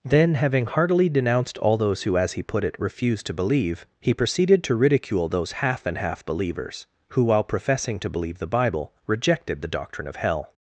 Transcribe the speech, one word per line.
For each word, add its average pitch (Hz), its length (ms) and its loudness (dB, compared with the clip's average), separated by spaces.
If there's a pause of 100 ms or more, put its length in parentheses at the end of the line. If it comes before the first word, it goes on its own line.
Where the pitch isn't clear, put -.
Then, 156 300 4
having 131 320 2
heartily 175 440 2
denounced 127 500 0
all 110 180 4
those 104 260 0
who 92 140 2
as 92 160 2
he - 80 -6
put 101 220 -2
it 95 160 -2
'refused' 110 480 -2
to 90 80 -6
believe, 90 500 0 (140)
he 120 160 0
proceeded 180 480 2
to 120 120 0
ridicule 113 540 2
those 85 300 -2
half 127 260 -4
and 87 120 -2
half 85 280 -6
believers, 85 640 -6 (220)
who, 123 160 2
while 107 180 4
professing 113 560 -2
to 101 100 -6
believe 85 300 -6
the 85 80 -6
Bible, 98 460 -2 (120)
rejected 110 560 -2
the 80 60 -6
doctrine 73 400 -8
of 69 80 -10
Hell. 82 380 -4 (160)